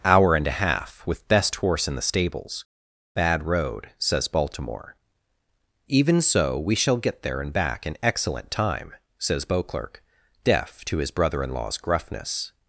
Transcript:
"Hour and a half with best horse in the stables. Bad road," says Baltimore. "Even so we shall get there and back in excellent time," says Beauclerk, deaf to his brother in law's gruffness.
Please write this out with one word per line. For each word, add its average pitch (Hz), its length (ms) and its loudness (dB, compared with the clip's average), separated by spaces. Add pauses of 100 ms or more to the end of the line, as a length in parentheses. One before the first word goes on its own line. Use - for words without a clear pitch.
"Hour 92 320 8
and 73 120 2
a 69 140 -2
half 76 440 -4
with 82 220 -4
best - 300 2
horse 87 300 0
in 71 80 -4
the 64 60 -6
stables. - 640 -4 (480)
Bad 82 300 0
road," 76 560 -2
says - 320 -2
Baltimore. 69 680 -4 (920)
"Even 147 340 4
so 69 360 2
we 85 160 0
shall 123 220 2
get 117 260 -4
there 67 200 -4
and 73 100 -4
back 76 340 -2
in 76 160 -6
excellent - 480 -2
time," - 440 -4 (240)
says - 260 -2
Beauclerk, 87 580 -4 (420)
deaf - 420 0
to 92 120 -2
his 69 140 -2
brother 76 340 0
in 64 60 -6
law's 57 260 -6
gruffness. - 760 -4 (180)